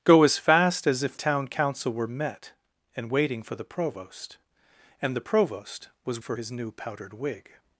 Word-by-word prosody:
Go 165 -2 +10
as 145 -2 +6
fast 175 +2 +5
as 140 -1 +2
if 135 -2 -3
town 140 -3 -1
council 140 -2 -1
were 115 0 -3
met 140 +6 -7 0.4
and 115 -2 -8
waiting 135 -4 +1
for 110 - -9
the - - -10
provost, 115 - -7 0.6
and 130 -2 -2
the - - -1
provost 215 - -1 0.2
was 120 -2 -5
for 115 - -6
his 120 +1 -8
new 120 -3 -7
powdered 105 -2 -11
wig." 140 +6 -7
135 Hz, 175 wpm, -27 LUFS, 115-150 Hz, 0.6 s, Go